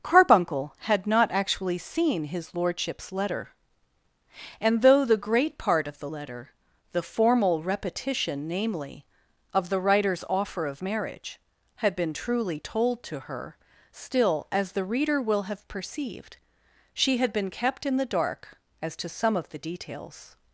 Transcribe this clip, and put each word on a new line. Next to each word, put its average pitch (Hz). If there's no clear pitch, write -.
Carbuncle 180
had 202
not 220
actually 185
seen 226
his 160
lordship's 175
letter; 190
and 220
though 269
the 226
great 233
part 165
of 147
the 143
letter, 139
the 175
formal 214
repetition, 180
namely, 170
of 180
the 190
writer's 196
offer 190
of 143
marriage, 196
had 196
been 165
truly 202
told 240
to 143
her, 131
still, 208
as 190
the 196
reader 277
will 214
have 190
perceived, -
she 262
had 247
been 196
kept -
in 262
the 262
dark -
as 160
to -
some 220
of 165
the 151
details. -